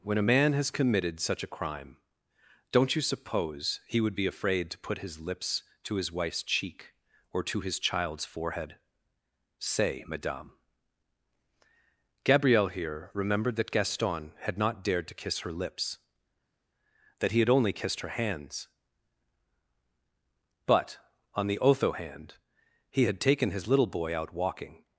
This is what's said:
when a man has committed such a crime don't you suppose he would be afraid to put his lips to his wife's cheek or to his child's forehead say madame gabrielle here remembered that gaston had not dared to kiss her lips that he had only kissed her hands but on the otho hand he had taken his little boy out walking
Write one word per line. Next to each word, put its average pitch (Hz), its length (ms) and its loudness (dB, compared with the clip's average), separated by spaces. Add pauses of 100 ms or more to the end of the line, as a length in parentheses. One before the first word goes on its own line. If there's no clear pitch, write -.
when 104 140 0
a 104 140 4
man 143 240 6
has 143 180 0
committed 92 480 0
such - 240 -2
a 92 100 -8
crime 73 440 -8 (720)
don't 131 240 4
you 151 80 0
suppose 80 840 -4
he 117 120 2
would 107 140 2
be 98 120 -2
afraid 90 440 0
to - 80 -12
put 98 200 -6
his 80 200 -10
lips - 460 -6 (180)
to 104 140 -4
his 87 160 -2
wife's 85 320 -4
cheek - 500 -6 (380)
or 92 100 0
to - 180 -2
his 92 200 -4
child's 85 440 -2
forehead 80 540 -6 (800)
say 78 480 0
madame 71 460 -6 (1700)
gabrielle 131 440 6
here 80 460 -6
remembered 104 420 0
that 110 140 -2
gaston 90 680 -2
had 92 180 -4
not 107 260 0
dared 90 240 0
to - 60 -16
kiss - 260 -6
her 87 120 -8
lips - 460 -6 (1200)
that 98 140 0
he 117 80 4
had 113 100 4
only 120 240 4
kissed - 260 -6
her 82 160 -8
hands 87 520 -6 (2000)
but - 320 4 (380)
on 101 140 0
the 101 100 0
otho 120 340 4
hand 78 460 -12 (520)
he 135 120 2
had 101 180 2
taken 131 300 4
his 95 180 -4
little 131 200 4
boy 82 280 -2
out 80 160 -4
walking - 540 -6 (120)